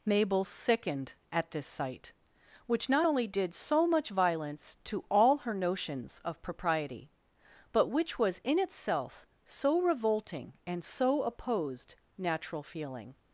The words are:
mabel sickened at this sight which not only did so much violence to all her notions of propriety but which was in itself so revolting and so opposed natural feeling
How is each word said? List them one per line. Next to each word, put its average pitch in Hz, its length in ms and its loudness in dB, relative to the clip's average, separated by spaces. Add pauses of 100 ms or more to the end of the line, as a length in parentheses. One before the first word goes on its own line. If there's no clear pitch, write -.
mabel 202 380 2
sickened 165 680 -2 (180)
at 165 200 -2
this 151 160 -6
sight - 460 -6 (520)
which 233 240 0
not 294 180 4
only 294 240 2
did 196 280 -2
so 311 320 2
much 330 240 2
violence 165 760 0
to - 260 -4
all 233 280 6
her 233 160 -6
notions 180 720 -4
of 165 180 -6
propriety 160 680 -2 (640)
but 190 160 6
which 302 300 0
was 214 260 2
in 294 140 2
itself 175 680 -2 (180)
so 302 360 0
revolting 220 720 0 (120)
and 175 160 -4
so 262 400 0
opposed 180 760 -4 (200)
natural 160 460 -4
feeling 131 520 -10 (180)